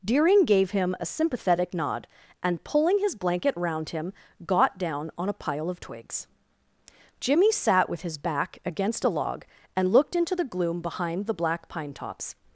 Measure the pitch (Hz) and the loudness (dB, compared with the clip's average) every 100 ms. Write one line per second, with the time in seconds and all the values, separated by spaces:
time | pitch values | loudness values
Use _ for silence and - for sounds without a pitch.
0 | 190 269 320 415 233 196 190 202 180 185 | 2 4 6 6 6 4 4 2 0 -2
1 | 170 - 320 233 - 175 180 175 143 117 | -6 -2 -2 0 2 2 2 -2 -2 -4
2 | - _ - _ 180 175 - 294 320 392 | -8 _ -20 _ -2 -2 0 2 2 2
3 | 392 240 180 175 285 - 175 160 160 160 | 0 -2 -2 0 -2 -2 -4 -4 -6 -6
4 | 170 - - _ 170 185 262 - 170 147 | -6 -10 -20 _ 0 2 2 0 -4 -4
5 | 160 - 190 208 - 147 165 180 - 117 | -8 -6 -4 -4 -4 -4 -4 -6 -12 -14
6 | - - - _ _ _ _ _ - _ | -10 -12 -12 _ _ _ _ _ -20 _
7 | _ _ - 302 415 - 233 185 - 170 | _ _ 2 4 4 2 2 2 2 -4
8 | 175 151 175 147 175 - - 156 196 226 | -6 -6 -4 -2 -4 -4 -6 -2 -2 0
9 | 240 160 123 123 - _ _ - 185 226 | 0 0 -2 -6 -12 _ _ -2 4 4
10 | 302 349 339 339 277 185 170 170 165 - | 4 -2 -2 -2 -4 -2 -2 -2 -6 -4
11 | 170 175 208 185 165 165 - 170 147 135 | -4 -2 -4 -2 -2 -2 -6 -8 -8 -10
12 | 110 - - - _ | -12 -10 -12 -14 _